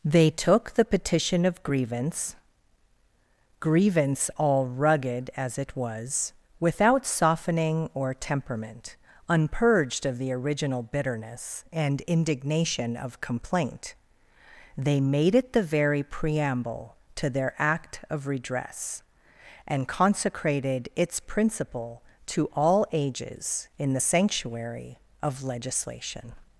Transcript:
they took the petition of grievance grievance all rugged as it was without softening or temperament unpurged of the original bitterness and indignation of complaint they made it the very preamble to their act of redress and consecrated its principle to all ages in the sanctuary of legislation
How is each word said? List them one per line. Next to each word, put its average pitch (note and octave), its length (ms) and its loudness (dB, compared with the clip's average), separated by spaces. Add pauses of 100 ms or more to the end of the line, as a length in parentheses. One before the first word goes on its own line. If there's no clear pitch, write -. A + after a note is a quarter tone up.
they D#3+ 280 6
took - 400 2
the A3+ 140 4
petition F3 600 2
of F3+ 160 0
grievance C3 720 -2 (1200)
grievance D#3+ 760 4
all C#3 300 2
rugged C3 720 0
as B2+ 220 -4
it - 160 -6
was A#2+ 580 -6 (260)
without G#3 460 4
softening D#3+ 880 0
or C3 220 -4
temperament A2+ 800 -6 (340)
unpurged E3 800 4
of B2 100 -2
the C3 140 -2
original C3+ 500 -2
bitterness A#2 920 -6
and C#3+ 300 0
indignation D#3 960 0
of - 240 -10
complaint - 720 -4 (840)
they C#3+ 240 2
made C#3+ 340 4
it B3+ 180 2
the A3 120 2
very D3 400 0
preamble B2+ 920 -4 (220)
to - 120 -2
their C3 300 -2
act D#3 400 -2 (100)
of C#3 200 -6
redress - 720 -6 (640)
and D#3+ 220 -2
consecrated C#3 1080 0
its - 240 0
principle B2 840 -2 (240)
to D3+ 280 0
all F3 380 4
ages - 720 -4 (140)
in C#3 140 0
the C3 60 0
sanctuary A#2+ 1000 -2 (240)
of C#3 180 -4
legislation A#2+ 920 -8 (260)